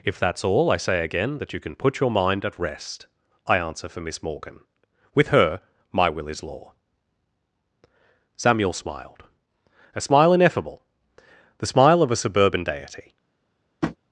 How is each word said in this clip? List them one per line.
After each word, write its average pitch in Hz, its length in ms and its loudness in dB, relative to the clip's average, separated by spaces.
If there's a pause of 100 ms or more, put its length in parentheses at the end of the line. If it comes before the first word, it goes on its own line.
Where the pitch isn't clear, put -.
'If - 160 -6
that's 90 240 -2
all, 123 280 0
I 92 60 0
say 87 260 -2
again 92 340 -4
that - 160 -12
you 87 60 -8
can 78 160 -12
put - 240 -2
your 127 120 0
mind 98 340 0
at 101 140 -8
rest. - 480 -10 (400)
I 104 100 4
answer 85 320 -6
for - 120 -12
Miss. 80 220 -12
Morgan. 76 360 -10 (540)
With 147 160 2
her 95 300 2 (320)
my 90 180 0
will 76 180 -8
is 76 160 -10
law.' 69 300 -16 (1600)
Samuel 110 380 2
smiled. - 500 -14 (720)
A 113 60 -6
smile 151 320 6
ineffable. 160 480 2 (760)
The - 60 -6
smile 151 360 6
of 131 100 2
a 117 40 2
suburban 98 480 2
deity. 71 500 -10 (1000)